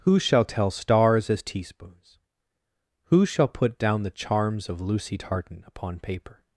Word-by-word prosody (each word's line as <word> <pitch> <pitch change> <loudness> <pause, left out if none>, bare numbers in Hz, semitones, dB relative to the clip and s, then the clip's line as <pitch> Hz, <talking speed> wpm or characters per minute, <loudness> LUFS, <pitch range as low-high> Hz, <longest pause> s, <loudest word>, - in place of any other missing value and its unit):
Who 190 +1 +5
shall 125 -10 +4
tell 100 -4 -2
stars 115 +1 +3
as 105 -4 -1
teaspoons? 90 -2 -13 0.9
Who 175 +3 +5
shall 165 -6 +2
put 120 -2 -2
down 105 -2 0
the 100 - -5
charms 105 +2 -3
of 85 +1 -8
Lucy 100 0 -4
Tartan 95 -3 -8
upon 90 -2 -11
paper? 90 0 -11
105 Hz, 155 wpm, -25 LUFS, 95-115 Hz, 0.9 s, Who